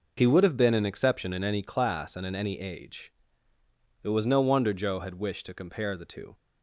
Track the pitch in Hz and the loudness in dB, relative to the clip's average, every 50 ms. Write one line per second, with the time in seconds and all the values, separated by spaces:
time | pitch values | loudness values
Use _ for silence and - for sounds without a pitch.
0 | _ _ _ - 127 120 135 175 190 185 143 113 123 120 117 110 104 101 - - | _ _ _ 4 4 6 8 6 6 4 4 4 4 4 4 4 2 0 0 2
1 | - 131 120 - - 92 90 92 95 104 104 104 - - - 131 127 113 90 78 | 2 2 2 0 -4 -4 -4 -2 -2 0 -2 -2 -4 -2 -2 0 0 0 0 -4
2 | 73 - - 90 95 92 95 95 107 104 95 - 92 95 87 - - - - - | -6 -8 -8 -8 -6 -6 -4 -2 -2 -4 -4 -4 -8 -10 -10 -12 -14 -16 -16 -18
3 | - - _ _ _ _ _ _ _ _ _ _ _ _ _ _ _ _ _ _ | -18 -18 _ _ _ _ _ _ _ _ _ _ _ _ _ _ _ _ _ _
4 | - 104 107 110 107 120 135 139 135 131 135 135 123 107 101 87 101 101 95 92 | -4 0 0 0 2 4 4 4 4 4 4 4 4 2 0 0 -2 -2 -2 -4
5 | 90 95 90 90 104 101 90 - - - 92 - 92 87 - - 107 101 98 85 | -6 -8 -8 -6 -6 -6 -6 -8 -12 -14 -12 -12 -12 -10 -6 -6 -4 -4 -4 -6
6 | 85 - - - - - - _ _ _ _ _ | -10 -14 -14 -14 -14 -14 -18 _ _ _ _ _